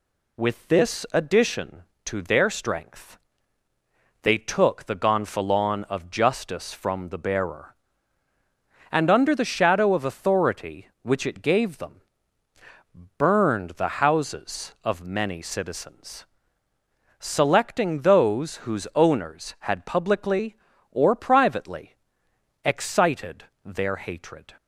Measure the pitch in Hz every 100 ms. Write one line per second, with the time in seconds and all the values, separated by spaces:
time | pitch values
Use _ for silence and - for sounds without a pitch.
0 | _ _ _ - 117 - _ 165 240 -
1 | - 156 147 208 240 - 78 87 _ _
2 | - 110 87 110 202 - 120 82 62 -
3 | - - _ _ _ _ _ _ _ _
4 | _ _ 110 110 - - 160 - - 98
5 | 110 107 104 - 98 101 104 101 101 98
6 | 87 110 117 - - 90 - - 98 95
7 | 90 90 90 98 90 76 - _ _ _
8 | _ _ _ _ _ _ _ _ - 160
9 | 160 214 269 294 240 - 175 190 214 180
10 | 131 - 196 190 151 - 82 78 - _
11 | 113 135 135 95 143 190 226 147 80 71
12 | _ _ _ _ _ _ - - _ 87
13 | 90 _ 151 208 180 110 87 - 90 -
14 | 143 156 143 78 - - - _ 113 87
15 | 90 98 104 85 - - 90 82 78 _
16 | - - - _ _ _ _ _ _ _
17 | _ _ - - 143 185 233 - 190 151
18 | 151 196 113 107 160 - 120 107 - 147
19 | 165 131 82 78 - - - 95 - 180
20 | 175 202 196 196 220 _ _ _ _ -
21 | 156 233 - 262 240 113 - 82 - _
22 | _ _ _ _ _ _ 139 - - -
23 | 170 135 87 80 - _ - 92 98 95
24 | - 85 - 80 - -